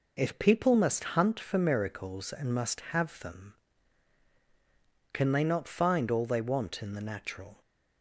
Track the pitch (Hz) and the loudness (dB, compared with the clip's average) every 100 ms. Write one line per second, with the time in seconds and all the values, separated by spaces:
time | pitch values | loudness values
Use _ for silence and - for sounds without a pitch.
0 | _ - 135 - 202 220 262 233 165 - | _ -4 -4 4 4 6 6 6 4 0
1 | - - 202 220 - 190 175 127 98 - | 0 2 2 0 -2 0 2 2 0 -4
2 | 95 95 - - 135 123 120 - - 165 | -10 -8 -8 -6 -2 -2 -2 -6 -4 -2
3 | 165 - 87 87 98 - _ _ _ _ | -2 -6 -14 -14 -18 -20 _ _ _ _
4 | _ _ _ _ _ _ _ _ _ _ | _ _ _ _ _ _ _ _ _ _
5 | _ - 135 139 156 165 - - 175 175 | _ 0 2 2 2 0 -4 0 2 2
6 | 117 117 120 120 113 135 98 - 104 104 | 2 0 0 -2 0 -2 -2 -6 -8 -6
7 | 107 104 - - 90 - _ _ _ _ | -6 -8 -10 -12 -16 -20 _ _ _ _